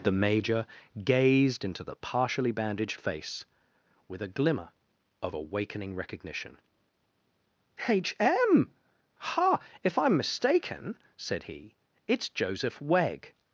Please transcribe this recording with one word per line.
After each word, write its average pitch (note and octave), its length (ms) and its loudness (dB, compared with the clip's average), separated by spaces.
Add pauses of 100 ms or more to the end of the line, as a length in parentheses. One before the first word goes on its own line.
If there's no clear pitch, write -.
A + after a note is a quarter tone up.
The G#2 80 4
Major G#2+ 540 2 (380)
gazed C3 600 4
into F#2 200 -6
the - 120 -10
partially B2 580 -2
bandaged G#2+ 480 -4
face - 440 -8 (640)
with F#2 140 -10
a G2+ 60 -6
glimmer A2+ 420 -2 (520)
of F2+ 140 -4
awakening F#2+ 640 -6
recognition. E2+ 640 -10 (1300)
"H G3 320 0
m! F4 520 4 (460)
Ha! - 420 2 (240)
If F#3 140 0
I'm C4+ 200 4
mistaken," A3 800 0 (180)
said - 280 -6
he, D#2 340 -14 (320)
"it's - 200 -2
Joseph G2 540 -4
Wegg." D3 540 0 (180)